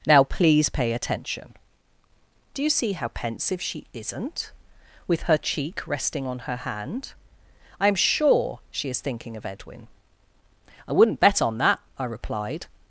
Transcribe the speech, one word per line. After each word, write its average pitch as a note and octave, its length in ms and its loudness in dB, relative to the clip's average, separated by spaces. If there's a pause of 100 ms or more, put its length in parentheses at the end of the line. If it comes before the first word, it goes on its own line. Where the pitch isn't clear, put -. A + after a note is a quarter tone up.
"Now, D3 180 8
please D3+ 460 4
pay A#2 240 -2
attention. - 600 -6 (960)
Do C4+ 100 -4
you D4+ 60 0
see A3 240 0
how D3 160 -4
pensive A#2+ 520 -4
she - 320 -8
isn't, C3 580 -8 (560)
with E3+ 160 0
her D#3 140 4
cheek - 500 -6
resting C#3 380 -4
on B2+ 140 -6
her B2 180 -6
hand? B2 560 -8 (680)
I G3 80 4
am G3+ 80 4
sure F#3 640 2 (120)
she - 180 -6
is B2+ 100 -4
thinking A#2 380 -6
of G#2+ 80 -12
Edwin." G2 420 -10 (1000)
"I B2 60 -2
wouldn't F#3 260 6
bet G3+ 220 4
on A2+ 180 0
that," F3 200 2 (180)
I C3 80 -4
replied. A#2 600 -6 (240)